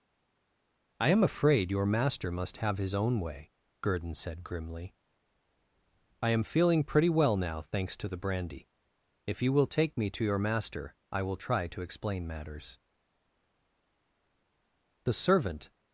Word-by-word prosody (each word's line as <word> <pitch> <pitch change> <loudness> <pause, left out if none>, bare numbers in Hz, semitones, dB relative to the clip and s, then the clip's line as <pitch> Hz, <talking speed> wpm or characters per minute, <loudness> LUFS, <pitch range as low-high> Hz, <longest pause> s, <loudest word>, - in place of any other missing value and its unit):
"I - - +4
am 200 +4 +6
afraid 145 - +4
your 100 0 0
master 110 -3 +1
must 90 +1 -4
have 105 -3 -1
his 95 0 -2
own 110 +3 +1
way," 75 -4 -9 0.3
Gurdon 85 -5 -2
said 85 +1 -5
grimly. 85 +1 -9 1.3
"I 115 - +2
am 115 -1 +3
feeling 165 +5 +3
pretty 150 +4 +4
well 155 -10 +4
now, 85 -4 -3
thanks 95 +5 -4
to 105 - -5
the 95 - -7
brandy. 90 -6 -5 0.6
If - - -5
you 130 +1 +3
will 140 -1 +5
take 155 -1 0
me 105 -3 0
to 110 - -3
your 100 -2 +1
master, 105 +2 -3 0.2
I 95 - -1
will 95 0 -3
try 85 -1 -1
to 90 +2 -9
explain 90 0 -4
matters." 75 -1 -11 2.2
The - - +1
servant 145 - +3
100 Hz, 145 wpm, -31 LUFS, 90-120 Hz, 2.2 s, am